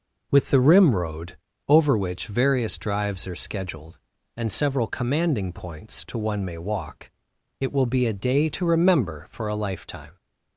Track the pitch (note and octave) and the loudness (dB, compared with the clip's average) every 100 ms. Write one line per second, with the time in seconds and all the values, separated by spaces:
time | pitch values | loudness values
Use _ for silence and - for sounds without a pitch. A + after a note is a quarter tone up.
0 | _ _ _ C#3 - C3+ C3 F#3 F3+ G2+ | _ _ _ 2 4 4 6 8 6 4
1 | E2 D#2+ E2 - _ _ - D#3 D3 A2+ | 0 -4 -10 -12 _ _ 4 4 4 2
2 | F#2 F#2 - G#2 C3+ C3 A2+ - G#2+ G2+ | 0 -4 -4 0 2 2 -2 -4 -4 -2
3 | G#2 F#2+ F#2+ F2 - G2+ F#2 D2+ D#2 - | -2 -4 -8 -8 -6 -6 -6 -8 -14 -18
4 | _ _ _ - A2+ - D3 C3+ A2+ - | _ _ _ -6 -2 0 0 0 -2 -2
5 | B2 D3 E3+ A#2+ F#2 - F2 D#2 - - | -2 0 0 0 -2 -6 -10 -10 -10 -12
6 | - A2+ G#2+ G#2 F#2+ E2 F2+ G#2 - - | -8 -4 -2 -2 -4 -4 -4 -4 -6 -14
7 | - _ _ _ _ _ C3+ C#3 B2+ B2+ | -20 _ _ _ _ _ -4 0 0 2
8 | A#2+ G2+ B2 C3+ D#3 - E3+ E3 F3+ E3+ | 0 0 0 2 0 0 2 4 4 4
9 | F2 D#2 - - G#2+ G#2+ G2+ F#2 - D#2+ | 0 -6 -14 -6 -4 -2 -2 -4 -8 -14
10 | D2+ _ _ _ _ | -14 _ _ _ _